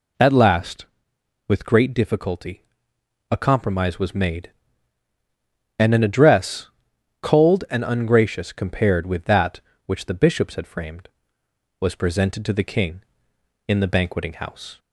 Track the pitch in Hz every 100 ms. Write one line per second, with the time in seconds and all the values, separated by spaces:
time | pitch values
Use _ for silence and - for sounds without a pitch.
0 | _ _ 139 135 110 87 - - - _
1 | _ _ _ _ - 101 - 113 131 123
2 | 107 104 98 90 - 90 _ _ _ _
3 | _ _ _ - - 135 107 92 92 -
4 | 92 98 90 82 - _ _ _ _ _
5 | _ _ _ _ _ _ _ - 113 113
6 | 110 113 156 104 - - - _ _ _
7 | _ _ - 151 160 185 - 123 117 120
8 | 113 117 110 - 95 - 92 - 104 87
9 | 90 90 - 101 85 - _ _ - 95
10 | - 92 160 - 98 - - - - 85
11 | - _ _ _ _ _ _ _ 95 -
12 | 90 87 95 107 107 104 98 - 87 87
13 | _ _ _ _ _ _ - 101 95 92
14 | 87 - 82 - - - - - _